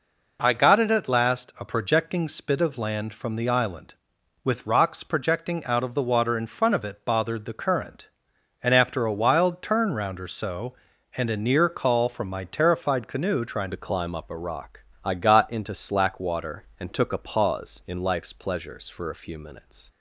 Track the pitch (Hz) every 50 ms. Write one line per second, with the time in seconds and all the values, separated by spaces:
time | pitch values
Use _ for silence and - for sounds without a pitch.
0 | _ _ _ _ _ _ _ - 120 123 120 117 139 151 190 220 226 208 226 214
1 | - - 127 120 120 123 127 - - - _ - 120 - - 117 101 - 151 160
2 | 160 - - 175 165 151 - - _ - 143 139 170 156 131 123 110 107 107 107
3 | 110 110 - - - 117 110 113 117 123 123 127 117 101 87 78 - - - _
4 | _ _ _ _ _ _ _ _ _ 135 120 - - 107 110 127 160 - - -
5 | - _ - 143 127 - 165 165 - - 170 170 - - 120 120 123 123 120 147
6 | 131 120 123 120 117 117 120 113 113 - - - 220 233 214 143 98 104 98 _
7 | _ - 117 113 110 113 117 110 107 123 110 - - 190 180 151 - - - -
8 | - _ _ _ _ _ _ _ _ _ _ _ - 123 127 127 123 - - 135
9 | 120 110 104 101 110 123 143 165 180 180 175 - - - 214 226 226 208 139 110
10 | 101 98 92 90 92 87 - - 110 98 90 90 110 127 - _ _ _ _ _
11 | _ _ - - 123 113 110 101 107 120 131 151 170 170 175 - - 127 120 120
12 | 120 123 - - 107 95 92 95 95 90 - - 156 170 170 - - 147 139 131
13 | 113 - - 131 160 202 190 127 117 - - 107 98 92 92 - - - 98 90
14 | 87 85 87 80 - - 85 82 85 85 80 73 - - - - - _ - -
15 | - 101 95 90 90 110 107 110 107 - 120 110 101 - 98 - - - 101 98
16 | 95 92 - - 92 87 85 82 80 78 76 90 - - - _ 92 85 - -
17 | 120 - - - - - - 110 104 92 73 52 - - - - _ - 90 90
18 | 92 95 90 87 - - - - - 98 90 85 80 80 - - - - - -
19 | 87 80 73 - - - 82 78 76 73 - - _ _ - - - - _ _